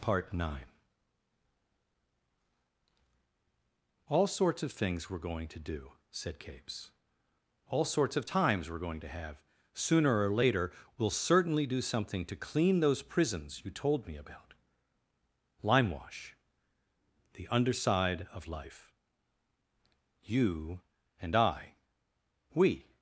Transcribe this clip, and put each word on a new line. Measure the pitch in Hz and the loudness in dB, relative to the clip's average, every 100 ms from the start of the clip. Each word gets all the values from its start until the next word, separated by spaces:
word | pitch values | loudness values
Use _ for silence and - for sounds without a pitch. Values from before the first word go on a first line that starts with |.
Part | - 95 - | 2 0 0
nine | 90 82 71 62 _ _ _ _ _ _ _ _ _ _ _ _ _ _ _ _ _ _ _ _ _ _ _ _ _ _ _ _ _ _ _ _ _ _ | -4 -4 -6 -12 _ _ _ _ _ _ _ _ _ _ _ _ _ _ _ _ _ _ _ _ _ _ _ _ _ _ _ _ _ _ _ _ _ _
"All | 151 | 2
sorts | 196 - 185 165 | 2 2 0 0
of | 147 | -8
things | - 98 87 - | -2 -2 -2 -6
we're | 92 85 | -6 -4
going | 82 82 | -6 -6
to | 82 | -10
do," | 76 76 67 - _ | -8 -8 -10 -20 _
said | - 87 80 | -10 -10 -10
Capes; | - 67 - - - _ _ _ _ _ _ _ _ | -14 -16 -16 -16 -16 _ _ _ _ _ _ _ _
"all | 131 | -2
sorts | 156 - 131 143 | 0 2 2 0
of | |
times | 110 190 160 98 76 | -2 2 2 2 -2
we're | 82 87 | -6 -6
going | 80 | -6
to | 78 | -8
have. | 87 80 76 _ _ _ | -10 -10 -12 _ _ _
Sooner | - - 165 147 110 | -8 2 4 6 4
or | 101 | 4
later | 104 131 98 90 - - - | 4 4 2 -2 -6 -20 -2
we'll | 107 | 0
certainly | - - 175 170 151 143 | 0 4 4 6 0 0
do | 127 | -2
something | - 120 101 95 90 | 0 -2 -2 -4 -4
to | 104 | -8
clean | - 151 180 185 | -4 2 4 4
those | 151 131 | 4 2
prisons | - - 147 90 73 - | -2 0 0 -2 -8 -12
you | 98 | -12
told | - 139 147 95 | -4 0 0 -4
me | |
about | 76 71 - _ - _ _ _ _ _ _ _ _ _ _ | -12 -12 -18 _ -20 _ _ _ _ _ _ _ _ _ _
limewash | 104 127 110 71 - - - _ _ _ _ _ _ _ _ _ _ | 4 4 4 -2 -10 -16 -18 _ _ _ _ _ _ _ _ _ _
the | - 113 | -16 -2
underside | 120 123 120 - 95 92 87 87 | 2 2 0 2 2 2 -2 -8
of | 92 85 | -12 -10
life. | 78 78 - - _ _ _ _ _ _ _ _ _ _ _ _ _ - | -10 -10 -18 -20 _ _ _ _ _ _ _ _ _ _ _ _ _ -4
You | 120 113 80 78 90 _ _ _ _ | 2 2 0 -6 -10 _ _ _ _
and | 87 | 0
I. | 110 110 - - _ _ _ _ _ _ _ _ | 2 2 0 -12 _ _ _ _ _ _ _ _
We | 156 185 92 _ _ | 2 2 2 _ _